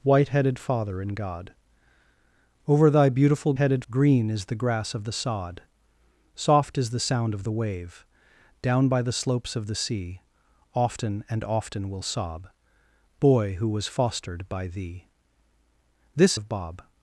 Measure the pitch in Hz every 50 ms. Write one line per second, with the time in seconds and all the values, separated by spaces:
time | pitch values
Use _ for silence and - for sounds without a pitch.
0 | - 135 139 139 143 - 139 143 135 135 127 - - - 131 117 107 101 92 92
1 | 98 101 101 104 104 95 87 85 95 - _ _ _ _ _ _ _ _ _ _
2 | _ _ _ _ _ _ _ _ _ _ _ _ _ - 147 147 160 151 143 151
3 | 143 139 127 127 143 143 147 - - 156 139 131 143 139 135 131 - - 113 131
4 | 139 147 139 123 110 107 110 107 95 - 120 107 123 123 117 110 104 - - 110
5 | 104 113 104 - - 127 113 101 90 87 90 - - _ _ _ _ _ _ _
6 | _ _ _ _ _ _ _ - - - 151 147 139 - - 143 127 113 123 117
7 | - - 135 120 117 113 107 101 95 113 107 113 113 107 98 90 87 87 - -
8 | - _ _ _ _ _ _ _ _ _ _ _ - 131 123 131 135 131 131 127
9 | 120 120 113 - - 131 127 120 - - - 120 107 101 107 - - - 120 101
10 | 90 87 92 92 _ _ _ _ _ _ _ _ _ _ _ 127 123 117 - -
11 | - 110 101 104 - - 113 110 104 104 110 110 - - - 107 98 98 98 95
12 | 90 - - 117 98 85 80 82 92 - _ _ _ _ _ _ _ _ _ _
13 | _ _ _ _ - 139 131 120 104 98 95 87 113 110 104 107 101 - - -
14 | 127 113 - - - 98 87 87 92 - 101 92 92 90 87 101 95 85 85 90
15 | _ _ _ _ _ _ _ _ _ _ _ _ _ _ _ _ _ _ _ _
16 | _ _ _ 143 180 190 - - 104 - 110 98 87 82 85 - - _ _ _